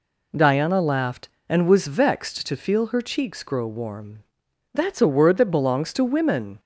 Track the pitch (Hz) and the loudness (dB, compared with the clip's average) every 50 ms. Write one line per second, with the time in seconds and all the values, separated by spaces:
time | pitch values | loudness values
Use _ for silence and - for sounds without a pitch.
0 | _ _ _ _ _ _ - 151 156 143 139 139 147 165 190 190 175 147 139 135 | _ _ _ _ _ _ 0 4 4 4 4 2 0 0 0 0 2 0 0 0
1 | 131 123 123 - - _ _ _ _ - 160 175 175 170 196 190 - 151 139 185 | -2 -4 -6 -8 -16 _ _ _ _ -2 0 0 4 4 4 4 2 -2 0 0
2 | 277 269 - - - - - - - - 143 - - - 196 220 233 220 - 247 | 0 0 0 -2 -8 -12 -12 -12 -8 -8 -8 -6 -2 -2 -2 -2 -2 -2 -4 -4
3 | 240 - - - 277 202 - - - - 135 127 117 113 107 117 117 110 101 107 | -4 -4 -6 -6 -6 -6 -10 -14 -10 -6 -4 -4 -4 -6 -6 -8 -8 -8 -8 -12
4 | 104 104 107 107 _ _ _ _ _ _ _ _ _ _ _ 247 330 392 - - | -14 -16 -18 -20 _ _ _ _ _ _ _ _ _ _ _ -4 -4 -4 0 2
5 | 240 160 135 139 151 165 220 196 247 196 165 151 135 131 127 135 160 - - - | 2 2 4 6 6 6 6 4 2 2 2 0 0 0 0 -2 -4 -4 -2 -2
6 | 262 240 262 311 339 302 180 127 107 101 95 - _ | -2 0 0 0 0 0 0 -2 -4 -8 -14 -16 _